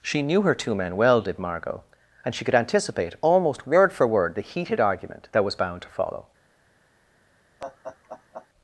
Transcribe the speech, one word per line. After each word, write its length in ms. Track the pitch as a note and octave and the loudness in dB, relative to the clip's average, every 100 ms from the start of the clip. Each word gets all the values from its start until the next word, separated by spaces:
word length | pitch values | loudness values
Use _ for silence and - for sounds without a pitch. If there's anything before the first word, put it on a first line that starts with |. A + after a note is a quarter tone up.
She 200 | - D3+ | -4 -4
knew 180 | C#3+ F#3 | 0 2
her 140 | G3 | 2
two 180 | B2+ - | 0 -2
men 220 | G2 F2+ | -2 -2
well, 260 | F#2 B2 A#2+ | 2 4 4
did 160 | G2 F2+ | 2 -6
Margot, 460 | F2+ E2+ - - _ _ _ _ | -6 -6 -8 -10 _ _ _ _
and 80 | B2+ | -8
she 100 | - | -6
could 120 | B2 | 2
anticipate 580 | A#2+ A#2 G#3 - - E2+ - | 2 4 -2 -2 -4 -6 -2
almost 460 | D#3 F#3 E3 B2+ - | 2 4 2 -4 2
word 260 | E3+ F#3+ | 4 4
for 140 | - B2 | 2 2
word 260 | A2 E2+ | 2 0
the 80 | G#2+ | -4
heated 380 | - F3 F3 A3 | -8 -8 -4 0
argument 500 | G#2 F#2 - - - | 0 0 -8 -18 -2
that 140 | A2+ | 0
was 100 | G2+ | 0
bound 280 | - F#2 F2+ | -2 -4 -4
to 80 | - | -10
follow. 380 | - - - - _ _ _ _ _ _ _ _ _ _ _ _ _ C3+ _ G#2+ - _ - _ G#2+ _ _ | -6 -4 -6 -16 _ _ _ _ _ _ _ _ _ _ _ _ _ -16 _ -20 -20 _ -20 _ -20 _ _